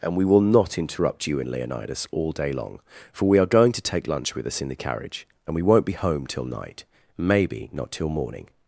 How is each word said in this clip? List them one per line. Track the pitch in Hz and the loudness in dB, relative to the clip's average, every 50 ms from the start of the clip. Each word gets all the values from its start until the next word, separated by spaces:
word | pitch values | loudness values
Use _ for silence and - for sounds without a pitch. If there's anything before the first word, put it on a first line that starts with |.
"And | - 85 87 | -4 -2 0
we | 92 95 | 2 4
will | 95 98 101 | 6 6 6
not | 101 104 110 117 98 85 - | 6 6 6 4 4 4 -2
interrupt | - 82 76 - - 87 69 - _ - | -6 -6 -6 -2 -2 -2 -2 -2 _ -4
you | 80 73 67 | -4 -4 -4
and | 64 62 | -4 -4
Leonidas | 64 64 62 60 64 57 53 - 65 - - - | -6 -6 -6 -6 -8 -8 -8 -8 -10 -10 -10 -8
all | - - 80 80 | -6 -4 -4 -4
day | 76 - 73 71 | -4 -4 -4 -4
long, | 67 64 55 50 50 - _ _ - - - - | -4 -4 -6 -8 -12 -18 _ _ -20 -20 -20 -20
for | _ - 98 98 | _ 0 4 6
we | 98 98 | 6 6
are | 95 | 6
going | 90 - 113 117 123 | 6 6 6 6 6
to | 120 - | 4 0
take | - - - 87 - | -6 -4 -4 -2 -2
lunch | - 76 69 62 - - | -2 -4 -4 -4 -6 -6
with | 65 53 | -6 -8
us | 60 - - | -6 -6 -6
in | 69 67 | -6 -6
the | 65 | -8
carriage, | - - 69 58 - - - - - - _ _ _ _ | -6 -6 -6 -6 -6 -8 -10 -14 -14 -16 _ _ _ _
and | - 80 | -6 -4
we | 82 | 0
won't | 87 98 110 110 73 | 4 6 6 6 4
be | 98 | 2
home | 90 - - 90 78 71 67 | -4 -2 0 0 0 -2 -4
till | - - 67 62 | -6 -8 -8 -6
night | 64 58 52 50 50 - - - _ _ _ _ _ _ - | -6 -8 -10 -10 -12 -16 -20 -20 _ _ _ _ _ _ -4
maybe | 85 90 101 101 95 - 57 55 55 62 | 0 2 2 2 2 0 -4 -10 -10 -10
not | - 69 62 - | -8 -10 -10 -8
till | - - 80 78 | -6 -6 -4 -4
morning! | 78 76 65 55 - 50 50 - _ _ _ | -2 -4 -4 -6 -8 -14 -16 -18 _ _ _